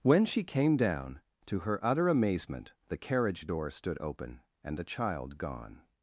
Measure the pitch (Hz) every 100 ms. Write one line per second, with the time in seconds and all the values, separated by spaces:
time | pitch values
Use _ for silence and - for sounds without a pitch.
0 | 127 165 220 226 180 135 151 147 110 76
1 | 67 69 _ _ - 98 107 101 113 139
2 | 180 147 104 90 - 64 - _ _ 80
3 | - 131 113 85 78 82 76 - 92 78
4 | 76 69 60 62 _ _ 71 76 85 -
5 | 113 78 67 73 80 62 55 52 _ _